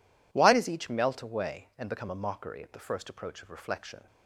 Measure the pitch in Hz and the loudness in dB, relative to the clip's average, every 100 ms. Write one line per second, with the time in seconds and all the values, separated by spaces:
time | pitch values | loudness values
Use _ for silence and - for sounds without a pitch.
0 | _ _ _ 139 175 247 185 165 - 117 | _ _ _ 8 8 8 2 -6 -4 0
1 | 127 127 117 113 87 69 - - 113 - | 0 0 -6 -2 -2 -4 -16 -12 -8 -6
2 | 107 95 101 98 - - - - - 98 | -6 -4 -6 -6 -10 -12 -14 -18 -6 -6
3 | - - 98 - - 85 - 98 - - | -6 -12 -12 -12 -18 -16 -6 -6 -6 -18
4 | - _ | -20 _